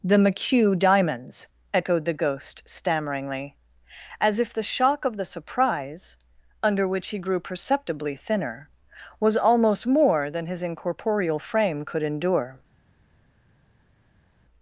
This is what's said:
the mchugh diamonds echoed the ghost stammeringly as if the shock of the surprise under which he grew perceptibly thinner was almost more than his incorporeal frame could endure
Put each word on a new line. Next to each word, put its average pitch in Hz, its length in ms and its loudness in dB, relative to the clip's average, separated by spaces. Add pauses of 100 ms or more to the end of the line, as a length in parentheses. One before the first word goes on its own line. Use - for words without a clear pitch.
the 190 120 4
mchugh 202 640 4
diamonds 165 680 2 (280)
echoed 170 300 0
the 165 80 0
ghost 147 520 -4
stammeringly 139 880 -4 (640)
as 208 200 2
if 233 120 -2
the 220 120 -4
shock 269 420 0
of 233 100 -2
the 196 100 -4
surprise 165 920 -4 (460)
under 202 240 2
which 185 220 -4
he 208 100 -6
grew 180 200 -2
perceptibly 170 760 -2
thinner 139 560 -4 (480)
was 214 180 2
almost 226 480 4
more 220 460 4
than 165 160 -6
his 175 160 -4
incorporeal 175 720 -2
frame 160 480 -2
could 156 160 -4
endure 151 560 -2 (2000)